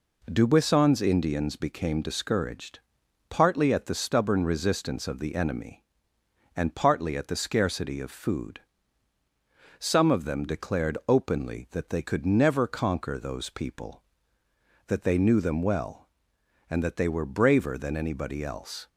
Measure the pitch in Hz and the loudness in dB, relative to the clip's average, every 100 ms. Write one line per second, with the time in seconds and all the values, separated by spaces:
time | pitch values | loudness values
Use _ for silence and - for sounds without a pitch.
0 | _ _ - 87 117 156 - 151 147 139 | _ _ -4 2 6 4 4 4 6 4
1 | 98 92 80 73 76 - 76 - 85 78 | 4 2 2 0 -2 -4 -8 -2 -2 0
2 | 78 - - 107 64 62 - - _ _ | -2 -6 -2 -2 -2 -10 -18 -20 _ _
3 | _ _ _ - 165 151 147 101 - 95 | _ _ _ 2 2 4 2 2 0 -6
4 | - 127 107 98 82 80 92 92 - 65 | 0 0 2 2 2 0 0 -2 -4 -6
5 | - 67 76 85 82 62 - - _ _ | -6 -6 -4 -2 -2 -2 -10 -20 _ _
6 | _ _ _ _ _ - 82 - 143 147 | _ _ _ _ _ -4 -4 2 2 2
7 | 82 69 - - - 117 95 - 76 69 | -2 -6 -6 -8 -2 0 0 -2 -6 -6
8 | 65 - - 78 55 - _ _ _ _ | -10 -8 -4 -4 -6 -16 _ _ _ _
9 | _ _ _ _ _ _ - _ - 165 | _ _ _ _ _ _ -20 _ 0 4
10 | 160 110 73 71 73 78 - 92 78 76 | 4 2 0 -4 -4 -6 -2 -2 0 -2
11 | - 131 - 76 64 57 - 85 - 85 | 2 2 2 -4 -4 -10 -8 -8 -4 -6
12 | - 82 85 104 151 139 120 - 110 87 | -4 -4 2 4 4 2 -2 -2 -2 -2
13 | - 67 65 64 - - 67 - 55 - | -4 -8 -8 -8 -10 -8 -8 -8 -14 -16
14 | _ _ _ _ _ _ _ _ _ 95 | _ _ _ _ _ _ _ _ _ -2
15 | 95 90 101 113 87 78 92 95 52 - | 2 4 6 4 2 0 0 -2 -4 -12
16 | _ _ _ _ _ _ _ 85 85 - | _ _ _ _ _ _ _ -2 -2 0
17 | 87 80 71 67 123 139 76 65 73 78 | 0 0 -4 2 4 4 0 -6 -4 -4
18 | 80 69 67 73 73 53 - - - | -4 -4 -6 -6 -8 -8 -12 -16 -16